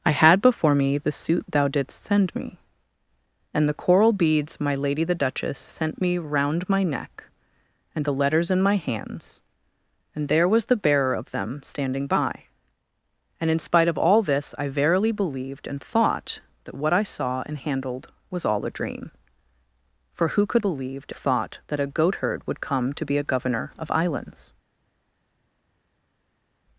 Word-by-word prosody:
I 175 - +4
had 160 +5 +7
before 230 -12 +5
me 140 0 +2
the 150 +1 -1
suit 165 +3 -1
thou 145 -1 +3
didst 140 -1 -3
send 205 -4 +2
me, - - -7 1.0
and 150 0 +3
the - - 0
coral 195 +9 +5
beads 155 -5 +1
my 145 -1 0
lady 140 +3 0
the 180 +2 +1
duchess 140 -4 -2
sent 160 +1 -5
me 180 -1 +1
round 150 +2 -1
my 195 0 +2
neck, 160 -9 -4 0.7
and 150 - -1
the 145 -1 0
letters 145 +5 +2
in 185 0 +3
my 200 +1 +4
hands, 125 - -6 0.8
and 150 -1 -3
there 170 +4 +4
was 225 +1 +3
the 250 - +4
bearer 145 - +2
of - - -6
them 120 +9 -5
standing 135 0 -3
by, - - -1 0.9
and 165 -1 +1
in 160 - +2
spite 170 +1 +3
of 170 - 0
all 205 +6 +5
this 145 -5 -1
I 145 -1 -3
verily 170 +10 +2
believed 140 -10 -5
and 140 - -6
thought - - 0 0.2
that - - -13
what 155 +3 0
I 185 - +4
saw 130 -9 -3
and 150 0 -7
handled 130 -2 -4 0.2
was 180 -1 -4
all 105 -1 0
a - - -3
dream; - - -7 1.0
for 165 - 0
who 205 +4 +2
could 235 +2 +2
believed 140 - -2
thought 125 -5 -2
that 145 -1 -3
a 140 - +1
goatherd 160 +6 -1
would - - -4
come 135 -1 -1
to 160 - -5
be 140 0 0
a 145 - 0
governor 130 -4 -2
of 160 - -8
islands? 160 -2 -2
150 Hz, 170 wpm, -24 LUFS, 140-175 Hz, 1.0 s, had